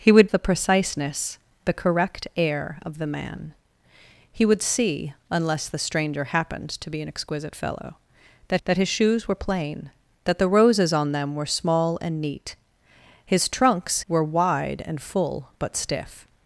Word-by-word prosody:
He 220 - +9
would 215 -1 +11
the 195 - +3
preciseness, 180 -6 +1 0.3
the 175 - +2
correct 175 +1 0
air 155 -1 -1
of 155 -3 -10
the 160 - -4
man. 150 +1 -8 0.8
He 225 - +3
would 215 -2 +4
see, 185 - 0 0.2
unless 155 -4 -1
the - - -7
stranger 150 -2 -1
happened 160 +2 -3
to - - -7
be 155 -1 -6
an - - -8
exquisite 150 -1 -7
fellow, - - -8 0.5
that 185 - +1
that 180 0 +2
his 190 -1 +3
shoes 220 +3 +2
were 195 - +2
plain, 155 -7 -5 0.3
that 180 -1 +1
the 190 - +3
'roses' 205 -4 +6
on 150 -1 +1
them 145 0 -3
were 150 0 -4
small 165 +2 +1
and 160 -2 -4
neat. 145 -2 -7 0.7
His 185 -2 +3
trunks, 220 -10 +3
were 165 -1 +2
wide 170 +3 0
and 155 -4 -7
full, 170 -4 -3
but - - -4
stiff. - - -5
165 Hz, 165 wpm, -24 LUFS, 150-190 Hz, 0.8 s, would